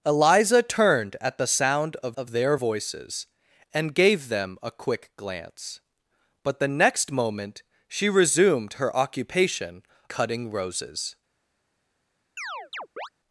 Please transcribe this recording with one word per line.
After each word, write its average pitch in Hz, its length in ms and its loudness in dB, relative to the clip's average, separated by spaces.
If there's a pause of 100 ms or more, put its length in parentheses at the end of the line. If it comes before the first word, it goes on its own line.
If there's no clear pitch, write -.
Eliza 185 600 6
turned 160 580 2
at 127 160 -4
the 131 80 0
sound 143 520 0
of 120 200 -8
of 120 180 -10
their 123 260 2
voices 107 720 -4 (460)
and 156 220 -4
gave 180 320 4
them 98 340 -4
a 117 100 -8
quick - 440 -6
glance. 92 680 -12 (640)
But 139 160 -2
the 139 100 0
next 165 440 2
moment 107 500 -4 (240)
she - 220 -2
resumed 170 680 4
her 127 200 -2
occupation 127 880 -2 (260)
cutting 117 420 -4
roses. 92 680 -8 (2250)